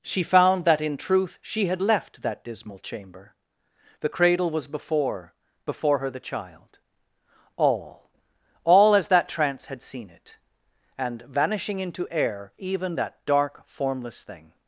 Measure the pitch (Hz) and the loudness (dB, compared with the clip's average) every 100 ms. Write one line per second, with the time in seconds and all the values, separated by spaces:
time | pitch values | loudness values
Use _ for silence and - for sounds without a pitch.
0 | - 196 170 185 185 190 170 151 151 143 | -4 -4 4 6 6 4 2 2 0 -4
1 | - 190 185 - - 220 185 180 202 202 | 0 0 0 -8 -6 -2 -2 -2 0 0
2 | - - 117 107 120 110 107 98 - 113 | -2 -6 -6 -6 -8 -10 -10 -12 -10 -10
3 | 95 92 101 _ _ _ _ _ _ _ | -12 -18 -20 _ _ _ _ _ _ _
4 | 151 - 175 175 175 156 135 147 - 156 | -8 2 2 2 0 -2 -6 -10 -2 0
5 | 135 101 87 _ _ _ - 135 151 139 | 0 -4 -10 _ _ _ -10 -2 0 2
6 | 135 127 - 123 92 82 _ _ _ _ | -2 -8 -8 -8 -8 -18 _ _ _ _
7 | _ _ _ _ _ - 147 110 78 - | _ _ _ _ _ 0 2 2 -6 -18
8 | _ _ _ _ _ _ - 185 214 208 | _ _ _ _ _ _ 6 8 8 4
9 | 165 180 - - 147 135 - 131 - 131 | 4 2 2 -2 -2 -2 -8 -4 -6 -6
10 | 98 85 - - _ _ _ _ _ - | -10 -18 -20 -20 _ _ _ _ _ -6
11 | 127 120 123 139 160 208 - 196 185 180 | -6 -6 -4 0 0 -2 -4 -4 -6 -6
12 | 175 165 127 101 101 _ 185 190 180 160 | -4 0 -2 -2 -12 _ -6 -4 -4 -4
13 | 107 _ - 143 143 - _ - 135 131 | -4 _ 2 2 2 -6 _ -4 -2 -2
14 | 120 - - 87 82 _ | -6 -8 -10 -14 -18 _